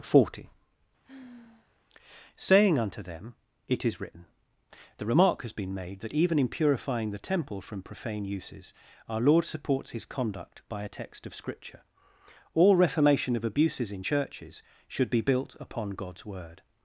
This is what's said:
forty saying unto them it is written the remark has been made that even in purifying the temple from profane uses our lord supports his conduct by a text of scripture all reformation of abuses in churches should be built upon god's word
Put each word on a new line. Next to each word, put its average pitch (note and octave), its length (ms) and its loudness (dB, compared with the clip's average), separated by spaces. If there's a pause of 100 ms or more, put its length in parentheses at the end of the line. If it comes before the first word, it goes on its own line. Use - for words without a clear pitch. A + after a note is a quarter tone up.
forty - 480 4 (1900)
saying F#3+ 420 6
unto G#2+ 240 -2
them F2+ 320 -10 (320)
it B2 180 0
is A2 140 0
written E2+ 280 -12 (720)
the A2 60 -8
remark D#3 380 4
has A2+ 80 -8
been F#2+ 240 -6
made F#2+ 260 -8
that A2+ 120 -8
even D#3+ 260 2
in C3 80 4
purifying B2 640 0
the G2+ 80 -6
temple C#3 420 -4
from G2 220 -10
profane G#2+ 420 -8
uses F#2+ 480 -8 (360)
our A2+ 120 -2
lord D#3 240 4
supports - 460 -4
his A2+ 140 -8
conduct G2+ 640 -6
by G#2 160 -6
a G#2 40 -6
text - 380 -12
of - 100 -10
scripture - 460 -10 (720)
all F#3+ 220 6
reformation D3 600 4
of G#2+ 80 -2
abuses A#2 480 0
in F#2 120 -8
churches F#2 640 -6 (240)
should A#2+ 220 0
be A#2 100 4
built B2+ 400 0
upon G#2 300 -6
god's F#2 360 -8
word F2 340 -10 (240)